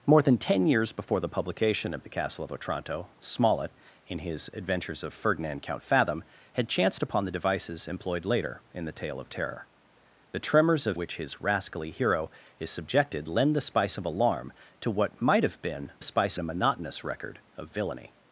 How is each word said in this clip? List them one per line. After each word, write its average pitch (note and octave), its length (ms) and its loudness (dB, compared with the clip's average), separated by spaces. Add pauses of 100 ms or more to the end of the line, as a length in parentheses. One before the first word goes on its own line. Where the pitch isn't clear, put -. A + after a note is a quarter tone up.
More D3+ 160 10
than B2+ 160 6
ten F#3+ 260 2
years A2+ 280 4
before G2+ 260 0
the F2 100 -2
publication G2 640 0
of C#2+ 80 -6
The - 80 -18
Castle D#2 340 -4
of D2 80 -8
Otranto, D2+ 580 -6 (100)
Smollett, F#2 520 0 (360)
in E2+ 120 -6
his D#2+ 360 -4
Adventures F2+ 480 -4
of E2+ 100 -8
Ferdinand, D#2+ 480 -2
Count - 220 -6
Fathom, A#2 400 2 (300)
had A#2+ 160 -2
chanced F#3 340 0
upon A2 220 0
the F2+ 80 -4
devices F2 560 -2
employed F2 360 -4
later F2+ 360 -2 (120)
in E2+ 120 -6
the D#2 80 -6
tale C#2+ 260 -6
of C2 100 -12
terror. - 380 -6 (640)
The F#2+ 80 -6
tremors D#3 480 4
of F2+ 100 0
which F2 220 -4
his D2+ 240 -8
rascally F2+ 500 -2
hero F2 400 0 (300)
is D#2+ 100 -2
subjected E2 560 0
lend B2+ 300 4
the C#3+ 40 2
spice G2+ 360 0
of F2+ 80 -6
alarm E2+ 480 0 (260)
to - 100 -2
what G2+ 320 0
might E3+ 220 4
have A2+ 180 -2
been C#2+ 300 -4 (100)
spice - 360 0
a E2 100 -2
monotonous F2 560 -2
record A1+ 360 -8 (180)
of D#2 100 -12
villainy. D#2+ 460 -6 (160)